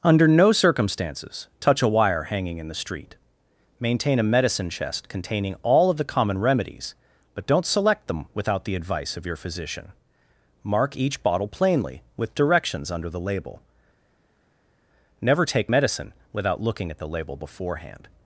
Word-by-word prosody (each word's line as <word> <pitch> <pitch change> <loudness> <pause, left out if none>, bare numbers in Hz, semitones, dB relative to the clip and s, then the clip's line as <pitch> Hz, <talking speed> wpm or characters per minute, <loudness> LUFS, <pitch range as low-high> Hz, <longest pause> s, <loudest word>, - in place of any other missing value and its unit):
Under 165 -1 +8
no 170 +7 +8
circumstances 165 - +1
touch - - +4
a - - +5
wire 105 -7 +3
hanging 90 -1 -5
in 80 -1 -10
the 80 - -11
street. - - -8 0.6
Maintain 120 +4 +1
a 110 -2 +2
medicine 110 -7 +2
chest - - -5
containing 100 +1 -4
all 175 +10 +5
of 170 - -5
the 150 - -3
common 100 -5 0
remedies, 130 +3 -1 0.4
but - - -9
don't 145 +5 +2
select 210 0 +2
them 80 -4 -5
without 100 -2 -2
the 100 - -4
advice 90 0 -4
of - - -10
your - - -4
physician. 85 -3 -8 0.7
Mark 105 +7 0
each 135 +1 -2
bottle 95 +4 0
plainly, 140 - 0 0.2
with 115 -1 -4
directions 145 - +2
under 85 -1 -6
the 90 - -7
label. 95 +1 -6 1.6
Never - - +4
take - - 0
medicine - - +1 0.2
without - - -2
looking 105 -6 -3
at 80 - -11
the 75 - -9
label 80 -4 -7
beforehand. 80 +1 -10
105 Hz, 160 wpm, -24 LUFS, 85-135 Hz, 1.6 s, Under